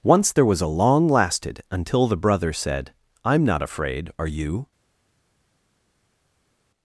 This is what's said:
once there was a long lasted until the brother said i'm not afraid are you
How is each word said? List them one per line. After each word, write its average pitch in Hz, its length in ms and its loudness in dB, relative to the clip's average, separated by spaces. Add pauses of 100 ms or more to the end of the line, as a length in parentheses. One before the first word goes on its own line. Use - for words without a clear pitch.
once 196 280 4
there 135 160 4
was 92 140 2
a 78 120 -2
long 131 340 4
lasted 117 600 0
until 123 380 0
the 95 160 -2
brother 98 280 0
said 69 400 -6 (320)
i'm 151 220 2
not 80 160 0
afraid 73 560 -6
are 80 80 -4
you 78 400 -6 (2250)